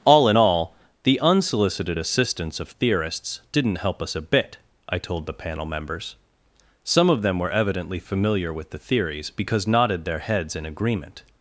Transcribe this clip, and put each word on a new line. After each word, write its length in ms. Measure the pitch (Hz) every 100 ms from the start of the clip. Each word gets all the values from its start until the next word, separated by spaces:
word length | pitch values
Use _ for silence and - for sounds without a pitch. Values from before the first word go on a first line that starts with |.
All 220 | 143 151 120
in 100 | 107
all, 400 | 107 85 82 _ _ _
the 160 | - 131
unsolicited 800 | 156 190 180 113 101 - 87 82
assistance 600 | 80 - 123 - 80 -
of 100 | 82
theorists 720 | - 123 92 80 - - - _
didn't 260 | 147 123 90
help 260 | 98 -
us 120 | 82
a 60 | 87
bit, 380 | 80 139 - - _ _ -
I 100 | 90
told 280 | - 85 76
the 60 |
panel 320 | - 87 78
members. 520 | 80 78 76 82 - - _ _ _ _ _ _
Some 260 | - 170 175
of 120 | 131
them 180 | 101 90
were 120 | 87
evidently 480 | 104 101 90 82 90
familiar 540 | - 95 104 104 85
with 180 | 80 78
the 80 | -
theories 520 | - 123 85 73 73
because 360 | - 95 110 98
nodded 380 | 117 120 90
their 140 | 82 80
heads 360 | - 104 80
in 100 | 82
agreement. 580 | 78 76 113 107 - - _ _